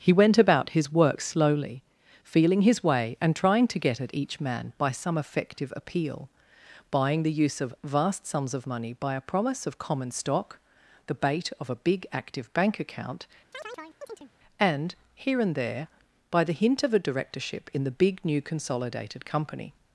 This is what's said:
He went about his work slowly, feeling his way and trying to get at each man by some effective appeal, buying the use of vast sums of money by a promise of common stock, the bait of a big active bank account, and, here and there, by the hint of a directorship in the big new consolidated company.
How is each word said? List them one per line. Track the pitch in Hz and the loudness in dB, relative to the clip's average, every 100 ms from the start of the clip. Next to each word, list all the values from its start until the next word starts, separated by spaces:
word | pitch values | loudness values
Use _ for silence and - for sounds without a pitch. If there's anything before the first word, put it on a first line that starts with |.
He | - | 6
went | 180 214 214 | 8 8 8
about | 202 147 - | 6 6 2
his | 160 143 | -2 2
work | 160 151 - | 4 4 2
slowly, | - 165 151 147 139 123 _ _ _ _ | -4 2 2 2 -4 -12 _ _ _ _
feeling | - 165 165 190 | 0 4 4 6
his | 202 240 | 4 4
way | 170 127 113 123 | 2 2 0 0
and | 165 | 0
trying | 156 185 214 247 | 4 2 4 2
to | 170 | 2
get | 143 117 | -2 -2
at | 127 | -6
each | - 143 - | -6 -6 -6
man | 139 117 117 - | -6 -6 -8 -2
by | 139 | -2
some | 123 180 160 | -2 -4 -4
effective | - - - - 135 | -2 -6 -6 -10 -8
appeal, | - - 180 156 123 - _ _ _ - - _ | -8 -6 -4 -4 -8 -16 _ _ _ -20 -20 _
buying | 139 135 156 | 0 2 2
the | 156 | 0
use | 156 147 - | 0 0 0
of | 131 - | -8 -8
vast | 147 143 180 196 | -2 0 0 -2
sums | - 156 135 | -6 -4 -2
of | 131 | -6
money | 131 120 117 | -6 -6 -8
by | 120 139 135 | -6 -4 -6
a | - | -4
promise | 180 240 262 151 | -2 -2 -4 -8
of | - | -10
common | - 143 127 | -4 -4 -4
stock, | - - 147 - - _ _ _ _ - | -6 -2 -2 -2 -18 _ _ _ _ -8
the | |
bait | - 143 151 - - | -2 0 0 -6 -8
of | 135 | -8
a | 123 | -2
big | 170 190 - | 0 0 -2
active | 135 - - 120 | -8 -8 -12 -4
bank | - 202 - | 0 0 0
account, | - - - 147 - - _ 508 427 480 320 _ 571 440 277 _ _ _ | -8 -8 -10 -10 -16 -20 _ -16 -14 -14 -18 _ -18 -16 -18 _ _ _
and, | 196 143 170 - _ | 0 0 -6 -8 _
here | _ 269 262 | _ -4 0
and | 208 | 0
there, | 139 117 117 156 _ _ _ _ | -2 -4 -6 -10 _ _ _ _
by | 170 | 0
the | 170 | 0
hint | 160 226 269 | 2 2 2
of | 285 | 2
a | 214 | 0
directorship | 147 135 - - - - - | 0 -4 -6 -10 -10 -10 -6
in | 143 | -4
the | 135 | -4
big | 127 190 190 | 2 2 2
new | 175 147 | -2 -2
consolidated | - 160 - 123 123 113 107 123 - | -2 -8 -4 -4 -4 -6 -10 -14 -4
company. | 156 151 135 117 _ _ | -4 -4 -8 -14 _ _